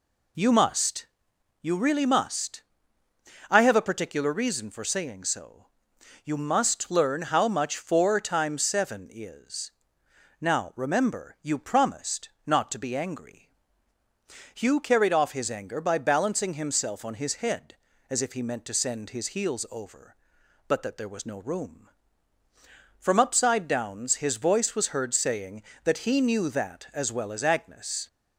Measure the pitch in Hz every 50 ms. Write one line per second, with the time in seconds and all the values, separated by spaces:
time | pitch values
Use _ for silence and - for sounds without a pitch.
0 | _ _ _ _ _ _ _ 156 185 247 240 220 165 - - - - - - -
1 | - _ _ _ _ _ _ _ _ _ _ _ - 156 175 180 233 285 302 285
2 | 285 254 262 208 95 - - - - - - - _ _ _ _ _ _ _ _
3 | _ _ _ _ _ - - - - - - 214 233 254 226 220 - - 180 -
4 | 170 - - 147 143 147 151 190 247 254 180 127 107 104 - - 107 - - 196
5 | 175 135 104 95 92 - - - 80 57 53 62 _ _ _ _ _ _ _ _
6 | - - - - _ 143 151 147 147 147 160 202 233 - - - - - 175 170
7 | 151 131 135 160 175 - 156 160 208 233 202 151 147 - - - - - 170 165
8 | 175 196 214 208 - - 180 165 156 151 151 143 - - - 202 190 - 113 98
9 | 92 - - 113 110 92 76 71 62 65 - - - - _ _ _ _ _ _
10 | _ _ _ _ _ _ _ _ 151 165 160 131 98 82 _ - 127 139 175 240
11 | 262 226 139 95 73 - - _ _ 147 151 135 _ - - 262 277 185 90 -
12 | - - - - - - _ _ _ 147 151 143 113 - - 117 139 123 123 139
13 | 165 185 160 - 78 - - - _ _ _ _ _ _ _ _ _ _ _ _
14 | _ _ _ _ _ _ - - - - _ - 226 247 285 294 - - 247 226
15 | 214 190 170 156 147 - - 135 120 113 117 104 98 92 110 151 165 175 165 160
16 | 127 151 143 147 185 214 202 - 208 190 160 147 156 147 131 - - 113 104 -
17 | - 110 110 104 139 143 - - - 233 180 95 - _ - _ _ _ _ _
18 | _ _ 131 120 131 120 - 131 120 117 120 117 _ - 113 - - 131 120 113
19 | 107 101 - 120 107 - - 196 202 175 131 107 - - - 117 104 92 - 69
20 | - - _ _ _ _ _ _ _ _ _ _ _ _ 143 - - 110 - -
21 | 110 101 101 95 - 107 104 98 92 123 170 185 151 90 76 - - _ _ _
22 | _ _ _ _ _ _ _ _ _ _ _ _ _ - - - _ _ _ _
23 | - - 185 208 262 262 - - - 240 233 226 175 147 147 123 113 101 98 101
24 | 120 127 - - 147 143 123 110 127 170 196 226 220 - - 220 202 - - 139
25 | 131 123 - - - 139 117 104 98 92 101 107 _ - - - _ 165 160 -
26 | - 226 262 277 262 240 226 220 180 147 120 135 110 92 85 - - - - 143
27 | 139 120 113 123 110 101 107 107 127 151 165 156 - - 73 - - - - -
28 | - _ _ _ _ _ _